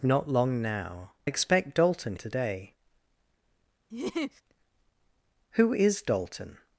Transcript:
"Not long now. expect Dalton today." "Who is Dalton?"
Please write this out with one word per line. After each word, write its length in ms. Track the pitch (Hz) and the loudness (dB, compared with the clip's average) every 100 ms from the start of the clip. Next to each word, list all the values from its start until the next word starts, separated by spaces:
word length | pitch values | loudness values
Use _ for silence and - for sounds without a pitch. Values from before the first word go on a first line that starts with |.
"Not 240 | 127 139 156 | 4 2 2
long 360 | 127 127 123 | 2 2 0
now. 500 | 113 107 87 87 92 _ | -2 -4 -6 -12 -16 _
expect 520 | - - - 185 139 147 | -8 -4 2 2 2 2
Dalton 400 | 175 175 - | 4 2 -6
today." 600 | 95 113 131 120 95 98 _ _ _ _ _ _ _ _ _ _ _ _ 226 339 339 294 _ _ _ _ _ _ _ _ _ _ _ _ | -8 -6 -4 -2 -4 -10 _ _ _ _ _ _ _ _ _ _ _ _ -8 -6 -4 -6 _ _ _ _ _ _ _ _ _ _ _ _
"Who 200 | - 226 | 2 2
is 300 | 240 202 196 | 4 2 2
Dalton?" 560 | - 101 87 - 87 80 _ | 0 -2 -2 -10 -14 -16 _